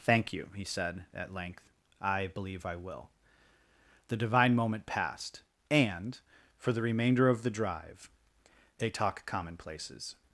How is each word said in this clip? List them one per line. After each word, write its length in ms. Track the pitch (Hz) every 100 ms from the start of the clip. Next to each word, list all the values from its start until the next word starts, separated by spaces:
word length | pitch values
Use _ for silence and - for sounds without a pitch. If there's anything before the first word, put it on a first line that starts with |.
"Thank 300 | - 117 104
you," 160 | 90 -
he 100 | 101
said, 400 | 92 - 87 90 87
at 200 | - 92
length. 340 | 95 90 87 _ _ _ _
"I 280 | 98 98 95
believe 380 | 101 95 95 90
I 100 | 87
will." 340 | 92 67 - _ _ _ _ _ _ _ _ _ _
The 80 | 113
divine 400 | 113 123 123 120
moment 300 | 113 107 -
passed, 560 | - 82 - - - _ _ _
and, 480 | 151 117 87 107 - _ - _ _
for 140 | -
the 100 | 113
remainder 460 | 117 113 123 127 127
of 160 | 117
the 60 | 120
drive, 600 | 104 104 80 82 - - _ _ _ _ _ _ _
they 120 | 113
talk 360 | - 104 - -
commonplaces. 920 | 101 85 82 - 78 - 64 - - _